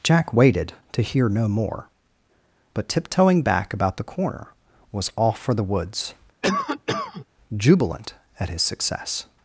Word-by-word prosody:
Jack 165 -4 +4
waited 125 +2 +5 0.2
to - - +1
hear 125 +2 +2
no 110 +2 +1
more, 105 0 -3 0.8
but - - -5
tiptoeing 180 +1 +3
back 95 -3 0
about 95 -1 -1
the - - -5
corner, - - -5 0.4
was 95 -2 -3
off 115 0 +2
for 125 - -1
the 110 - -1
woods, 95 0 -4 1.4
jubilant 105 - +3 0.3
at 95 - -4
his 85 -2 0
success. - - -2
110 Hz, 135 wpm, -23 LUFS, 95-135 Hz, 1.4 s, waited